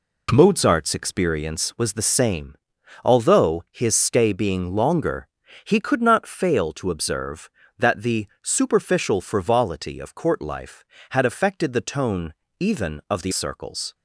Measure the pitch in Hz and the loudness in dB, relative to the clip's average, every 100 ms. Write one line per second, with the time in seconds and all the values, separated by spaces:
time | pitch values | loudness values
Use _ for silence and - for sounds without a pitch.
0 | _ _ - 117 185 180 110 82 - - | _ _ 2 6 6 6 2 2 0 -6
1 | - - 85 78 78 80 - - 120 110 | -6 -2 -2 -2 -4 -6 -6 -4 -6 -2
2 | - - 120 85 69 - _ _ _ - | 0 2 2 0 -8 -18 _ _ _ -4
3 | - 123 117 196 95 82 - - 117 - | 2 4 6 4 4 0 -8 -4 0 2
4 | - 127 113 95 104 92 87 98 127 175 | 2 4 2 2 0 0 -2 0 0 0
5 | 95 67 - _ _ - - 220 - 254 | -2 -6 -12 _ _ -20 -2 -2 0 0
6 | 233 226 - - 185 127 80 - 92 80 | 2 2 0 -4 0 2 0 -4 -4 -4
7 | - 69 67 76 - _ _ - 120 101 | -4 -4 -6 -10 -16 _ _ -2 0 0
8 | 117 113 101 _ - - 262 214 - 180 | -2 -4 -6 _ -6 -2 2 0 2 -2
9 | - 101 - 107 87 117 110 78 - 67 | 0 -2 0 -4 2 2 2 -4 -10 -12
10 | 71 - 165 - 76 67 65 - _ - | -14 -6 -4 -2 -6 -10 -12 -20 _ -20
11 | - 127 123 - 196 - 151 123 - 143 | -4 0 0 0 -2 0 -2 -2 -4 -4
12 | 127 95 82 - _ _ 190 180 82 76 | -2 -2 -6 -12 _ _ -4 -2 -4 -8
13 | _ 101 92 - 80 67 69 - - _ | _ -4 -2 -4 -6 -8 -12 -10 -10 _